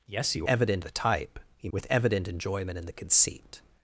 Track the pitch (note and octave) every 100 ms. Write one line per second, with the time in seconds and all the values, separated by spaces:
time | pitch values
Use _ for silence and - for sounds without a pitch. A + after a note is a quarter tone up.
0 | - G2+ C3+ D#2+ E2 A#2+ A2+ F#2+ - -
1 | A#2+ F2+ - - - _ G2 F#2+ - C3
2 | A#2 G2+ F#2 F2 F#2+ G2 F#2 F2 E2+ -
3 | F#2 - - - - - _ _